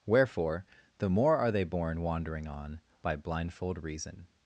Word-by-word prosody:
Wherefore 85 -9 +4 0.3
the 100 - 0
more 145 +12 +6
are 120 - +3
they 100 -3 +2
borne 85 -1 -2
wandering 80 -2 -3
on 75 +1 -10 0.2
By 75 - 0
blindfold 85 +3 -4
reason. 80 +3 -8
85 Hz, 150 wpm, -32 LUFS, 80-90 Hz, 0.3 s, more